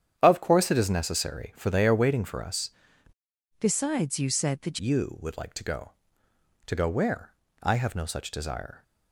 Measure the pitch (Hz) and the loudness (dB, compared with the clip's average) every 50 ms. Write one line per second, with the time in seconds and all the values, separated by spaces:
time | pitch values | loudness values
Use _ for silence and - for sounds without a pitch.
0 | _ _ _ _ - 165 180 - - - 170 180 180 - 160 127 104 95 95 87 | _ _ _ _ 6 6 6 6 4 4 4 4 6 4 2 2 4 2 2 0
1 | 82 - 82 - - - - - - - _ - - 101 90 95 104 113 113 107 | 0 -2 -2 -4 -4 -4 -8 -10 -12 -14 _ -4 -4 0 2 4 4 4 6 4
2 | 120 135 139 123 95 - - 64 55 90 - - - - _ _ _ _ _ _ | 4 2 2 0 -4 -4 -6 -8 -8 -6 -6 -6 -8 -8 _ _ _ _ _ _
3 | _ - _ _ _ _ _ _ _ _ _ _ - 208 - - 269 285 311 262 | _ -20 _ _ _ _ _ _ _ _ _ _ 0 0 0 0 -2 -2 0 -2
4 | 170 139 - - 139 135 - - - 147 139 135 - 175 151 - 98 120 143 131 | -2 -2 -2 -2 -2 -2 0 0 0 -2 -2 -2 -6 -8 -6 -4 -2 0 0 0
5 | 90 - - - - 78 73 - - - - - 101 - 78 58 - - _ _ | 0 -2 -8 -8 -10 -8 -8 -8 -12 -10 -12 -10 -8 -6 -8 -8 -10 -16 _ _
6 | _ _ _ _ _ _ _ _ _ _ _ _ _ - 90 87 85 85 90 123 | _ _ _ _ _ _ _ _ _ _ _ _ _ -6 -2 0 0 0 0 0
7 | 196 233 - - - _ _ _ _ _ _ _ - - 113 123 127 110 - 87 | -2 -2 -2 -6 -10 _ _ _ _ _ _ _ -2 0 0 0 0 -2 -4 -4
8 | 80 78 - - - - - 78 76 80 64 - 50 50 50 - _ _ _ _ | -6 -6 -6 -8 -8 -8 -10 -8 -6 -6 -6 -8 -10 -12 -18 -20 _ _ _ _
9 | _ _ | _ _